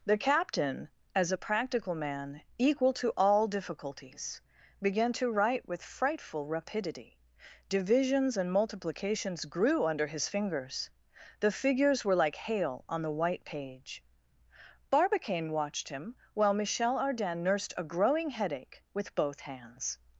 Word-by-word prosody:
The 210 +1 +4
captain, 275 - +1 0.2
as 185 -1 +2
a 185 - -1
practical 215 -4 0
man 145 -1 -6 0.2
equal 260 0 +4
to 240 - 0
all 205 +3 +6
difficulties, 145 -9 -7 0.4
began 215 +4 +2
to 245 +1 0
write 220 +4 +2
with 175 -1 -5
frightful 260 - -3
rapidity. 160 - -6 0.5
Divisions 255 +6 +3
and 180 -1 0
multiplications 195 -2 -1
grew 185 - +2
under 150 -1 +1
his 150 -1 -2
fingers; 180 -11 -3 0.5
the 210 - +4
figures 270 +2 +3
were 190 -2 +4
like 155 -4 +3
hail 200 - -3
on 165 0 -3
the 155 -1 -3
white 170 +2 0
page. 135 - -10 0.8
Barbicane 275 - +2
watched 150 -2 -2
him, 155 - -9 0.2
while 210 -1 +5
Michel 220 +5 +1
Ardan 210 -11 -1
nursed 195 +3 +1
a 180 - -2
growing 275 - +2
headache 185 - -5
with 205 0 -6
both 145 -1 0
hands. 125 - -7
195 Hz, 135 wpm, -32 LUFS, 155-235 Hz, 0.8 s, all